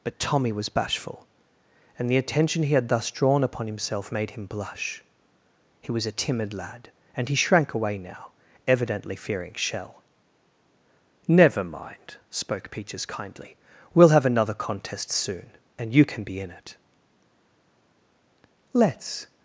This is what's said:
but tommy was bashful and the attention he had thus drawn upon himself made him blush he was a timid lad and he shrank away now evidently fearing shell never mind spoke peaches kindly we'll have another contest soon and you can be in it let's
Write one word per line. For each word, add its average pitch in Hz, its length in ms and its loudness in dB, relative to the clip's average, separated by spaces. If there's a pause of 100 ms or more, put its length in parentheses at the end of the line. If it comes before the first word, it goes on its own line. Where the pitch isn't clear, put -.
but - 140 -8
tommy 131 340 0
was 104 180 -4
bashful - 580 -4 (680)
and 123 120 -2
the 127 80 4
attention 156 460 0
he 143 100 0
had 127 140 2
thus 117 240 0
drawn 139 320 2
upon 120 240 -4
himself 104 460 -6
made 107 200 -4
him 104 160 -12
blush - 560 -10 (800)
he - 100 -10
was 113 160 -2
a 107 60 -6
timid 113 400 -4
lad 98 380 -12 (240)
and 127 140 -4
he 143 60 0
shrank 160 400 2
away 107 240 -2
now - 340 -16 (320)
evidently 110 520 0
fearing 92 360 -6
shell - 520 -8 (1200)
never 156 380 6
mind - 520 -14 (140)
spoke - 400 -8
peaches 104 340 -10
kindly - 520 -12 (360)
we'll 165 220 10
have 135 100 6
another 113 300 2
contest - 560 -8
soon - 460 -6 (200)
and 113 160 -6
you 143 120 8
can 113 180 -4
be 95 160 -8
in 92 120 -10
it - 260 -20 (1900)
let's - 560 0 (160)